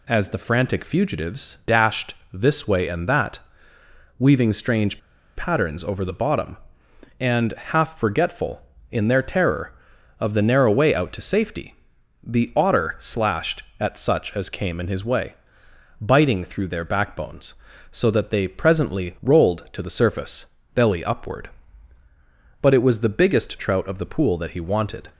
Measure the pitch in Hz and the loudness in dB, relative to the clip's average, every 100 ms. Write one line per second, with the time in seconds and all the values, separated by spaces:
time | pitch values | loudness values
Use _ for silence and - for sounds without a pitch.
0 | - 113 98 98 - 117 131 - - 151 | 0 0 0 -6 0 0 2 -2 -2 -2
1 | 208 82 82 120 - - - 113 110 - | 0 -2 -6 -8 -12 -10 0 4 4 0
2 | - - - 92 123 147 - 92 82 85 | -10 -16 -16 0 0 0 0 0 0 -2
3 | 87 143 110 - - _ - - - - | 0 0 -2 -8 -20 _ -20 -20 -20 -20
4 | - _ 135 135 113 101 - 113 104 - | -20 _ 4 6 4 2 0 0 0 -2
5 | _ _ _ - - 160 87 76 - 98 | _ _ _ -8 -4 -2 -2 -4 -6 -4
6 | 92 85 123 139 82 - - _ _ - | -6 -4 -2 -2 -4 -12 -20 _ _ -20
7 | - _ 127 120 113 - - 160 156 - | -20 _ 0 0 0 -4 -2 0 0 0
8 | 110 101 175 - 71 - - - - 120 | 0 2 0 -2 -8 -8 -18 -20 -8 -2
9 | 107 131 131 185 165 73 78 - _ - | 2 2 0 0 0 -2 -8 -16 _ -20
10 | _ _ 110 107 107 131 123 107 156 - | _ _ -2 0 2 4 4 4 2 0
11 | 90 - - 202 214 - - _ _ _ | -4 -8 -2 -2 -2 -8 -14 _ _ _
12 | _ _ - 120 117 - 185 117 80 - | _ _ -4 -2 0 0 2 2 0 -8
13 | - 120 107 82 - - - - 104 - | -8 -2 -2 -2 -6 -10 -14 -6 -6 -2
14 | - 87 - 104 90 - 98 85 90 95 | -2 -2 -2 -8 -6 -6 -6 -4 -4 -4
15 | 110 123 - - _ _ - - _ - | -2 -2 -4 -12 _ _ -20 -20 _ -10
16 | 107 135 147 98 87 - 92 85 82 101 | 2 4 4 2 -2 -4 -4 -4 -2 -2
17 | 101 - 73 76 - - - - - - | -2 -6 -10 -10 -12 -14 -20 -20 -10 0
18 | 117 107 101 107 95 - 160 160 110 95 | 2 2 0 0 0 2 2 4 0 -4
19 | 90 - 117 156 110 87 - - 87 - | -6 -6 4 6 6 2 -8 -10 -8 2
20 | 113 - 69 - - _ _ - 117 87 | 2 2 -6 -8 -10 _ _ 0 2 2
21 | - 117 - - - - - - - - | -4 -6 -8 -10 -12 -20 -20 -20 -20 -20
22 | _ _ _ _ _ _ 139 135 131 110 | _ _ _ _ _ _ 4 6 4 2
23 | 113 101 185 135 - - - 95 95 95 | 0 2 2 2 -2 -8 -2 -2 -2 -8
24 | 90 - 135 87 82 90 82 107 104 - | -6 0 0 0 -4 -8 -4 -2 -2 -6
25 | - | -14